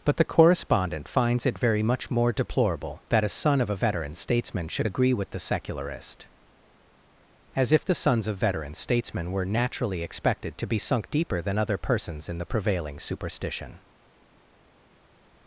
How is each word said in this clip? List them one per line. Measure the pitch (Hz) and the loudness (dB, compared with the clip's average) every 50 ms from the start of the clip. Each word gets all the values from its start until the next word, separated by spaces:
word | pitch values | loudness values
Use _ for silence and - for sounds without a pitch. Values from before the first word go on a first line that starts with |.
| _ | _
But | - 139 | 0 2
the | - 165 | 2 2
correspondent | - - - 160 170 180 - - - 123 98 92 87 80 76 71 | 4 6 6 8 8 6 4 2 2 2 2 2 0 -2 -6 -8
finds | - - 135 120 120 120 120 - | -2 0 0 2 2 2 2 0
it | 135 101 - | 0 0 2
very | - 117 107 107 107 | 0 2 2 2 2
much | 110 123 - - - | 0 0 -2 -2 -2
more | 117 117 117 120 113 | 0 0 2 2 0
deplorable | - 117 - - 135 117 98 85 71 - 73 71 - - _ | 0 -4 -2 0 0 2 2 0 -2 -6 -8 -10 -10 -4 _
that | - 110 104 | 2 2 2
a | 104 | 2
son | - - - 156 143 135 | 0 2 2 2 2 2
of | 120 101 | 2 0
a | 101 | 0
veteran | 95 120 110 98 87 78 73 76 | 0 0 0 0 0 -4 -4 -4
statesman | - - - 120 120 - - - 92 82 | -4 -2 0 0 0 0 -2 -4 -4 -4
should | 80 - - 95 | -2 -2 -2 -2
agree | 110 101 - 127 131 127 | -2 0 2 2 2 2
with | 101 98 - | 0 -2 -4
the | - 92 | -4 -4
Secularist, | - - 107 87 - - 82 71 69 71 69 67 - - - _ - - - _ _ _ _ _ _ _ _ _ _ _ _ _ _ _ _ _ _ _ _ _ _ _ - | -2 0 -2 -2 -2 -6 -6 -6 -6 -6 -8 -8 -8 -8 -10 _ -14 -20 -20 _ _ _ _ _ _ _ _ _ _ _ _ _ _ _ _ _ _ _ _ _ _ _ 0
as | 139 131 110 151 | 0 4 4 4
if | 160 - | 2 4
the | - 175 | 2 0
sons | - - 151 123 113 98 107 | 2 4 2 2 2 0 -2
of | 104 | -2
veteran | 92 - 101 - 85 73 71 78 | 0 0 0 0 -2 -6 -6 -6
statesmen | - - - 123 120 - - - 95 85 90 92 | -6 -2 0 0 0 0 -2 -4 -4 -4 -2 -2
were | 98 92 | -2 0
naturally | 92 104 117 123 123 - - 131 104 95 85 | 0 0 0 0 -2 -2 -4 -2 -2 -2 -4
expected | 82 - - - - 123 110 - - 85 80 | -4 -4 -4 0 0 0 0 0 -4 -8 -6
to | - - | -6 -4
be | 95 117 | -2 0
sunk | 104 - - 139 117 - - | 0 2 2 0 0 0 -2
deeper | - 147 170 _ - 87 | -2 -2 0 _ -2 -2
than | 80 101 98 | -2 0 0
other | 107 107 95 104 | 0 0 0 -2
persons | 92 - - 127 107 - - 80 76 - - | -2 0 0 0 0 0 -4 -6 -6 -6 -6
in | 87 | -6
the | 85 85 | -6 -4
prevailing | - - 110 92 107 98 87 78 73 71 73 | -2 -2 0 0 0 0 0 -2 -4 -8 -8
superstition. | - - 87 - - 85 - - - 85 - - 71 62 - - - _ _ _ _ _ _ _ _ _ _ _ _ _ _ _ _ _ _ _ _ _ _ _ _ _ _ _ _ _ _ _ _ | -6 -6 -6 -4 -4 -6 -6 -4 -6 -6 -6 -6 -8 -10 -14 -18 -20 _ _ _ _ _ _ _ _ _ _ _ _ _ _ _ _ _ _ _ _ _ _ _ _ _ _ _ _ _ _ _ _